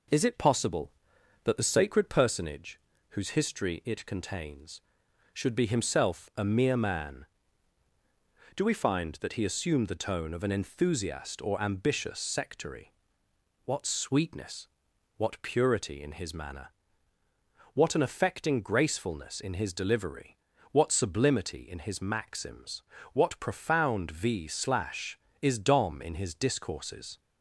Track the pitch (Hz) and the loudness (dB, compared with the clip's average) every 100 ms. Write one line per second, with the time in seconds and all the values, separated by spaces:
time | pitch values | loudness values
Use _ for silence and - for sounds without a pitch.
0 | _ 151 233 - 151 127 110 82 71 _ | _ 4 4 4 2 4 0 -2 -6 _
1 | _ _ _ _ - - 117 - 208 220 | _ _ _ _ 0 2 4 4 6 4
2 | 196 - 120 - 80 73 - - _ _ | 2 4 4 2 -6 -8 -14 -20 _ _
3 | _ - 98 156 151 - 95 85 - 107 | _ -6 -2 -2 -2 -2 -4 -2 -6 -8
4 | - 95 - 95 76 71 78 - _ _ | -6 -6 -4 -8 -8 -12 -16 -20 _ _
5 | _ _ _ - 135 117 110 120 - 165 | _ _ _ -4 -2 2 2 2 2 4
6 | 110 - - - 104 110 131 123 104 85 | 2 0 -10 -2 2 4 4 2 0 -2
7 | 73 67 71 _ _ _ _ _ _ _ | -6 -12 -20 _ _ _ _ _ _ _
8 | _ _ _ _ - - 208 214 120 92 | _ _ _ _ -16 0 0 4 2 2
9 | 82 - 90 - 101 - 170 147 104 80 | -2 -4 -6 0 0 0 2 2 2 -2
10 | - 90 80 85 101 98 92 - 180 147 | -2 -2 -2 -2 0 0 -2 0 2 2
11 | 92 67 - - - 101 104 98 147 135 | -2 -6 -10 -6 -4 0 0 0 0 -2
12 | - - - - - - 73 62 - _ | -6 -8 -6 -4 -6 -10 -12 -12 -16 _
13 | _ _ _ _ _ _ - 143 - - | _ _ _ _ _ _ -6 -4 -2 -4
14 | - 139 165 - - - - _ _ _ | 2 2 2 -6 -12 -14 -16 _ _ _
15 | _ _ 110 - - 120 127 110 - 69 | _ _ -4 -4 -4 2 2 2 -2 -8
16 | 73 73 85 82 73 69 65 _ _ _ | -10 -8 -8 -6 -8 -10 -16 _ _ _
17 | _ _ _ _ _ _ - - 156 170 | _ _ _ _ _ _ -6 2 4 4
18 | 131 - 185 - 160 131 98 113 151 - | 0 2 0 2 0 0 2 2 2 0
19 | 92 76 65 - 98 90 104 87 95 113 | -4 -8 -10 -10 -6 -2 -4 -2 0 0
20 | 92 - - _ _ _ - 139 151 - | 0 -10 -18 _ _ _ 2 4 4 2
21 | 113 87 143 123 - 67 62 85 104 92 | 2 4 4 4 -2 -10 -12 -10 -8 -6
22 | 95 110 - - - 110 - - _ - | -4 -4 -6 -10 -10 -12 -14 -14 _ -20
23 | - 127 170 - - - - 165 151 107 | -4 2 2 2 -6 -6 2 4 4 2
24 | 82 78 113 110 80 - - 123 87 - | -2 -2 -2 -2 -4 -6 0 0 -2 -8
25 | - - _ _ 143 117 98 139 95 71 | -10 -12 _ _ 0 2 4 4 4 -4
26 | 85 80 95 - 131 - - 76 - - | -8 -6 -6 -2 -2 -2 -6 -8 -8 -12
27 | - - _ _ | -14 -16 _ _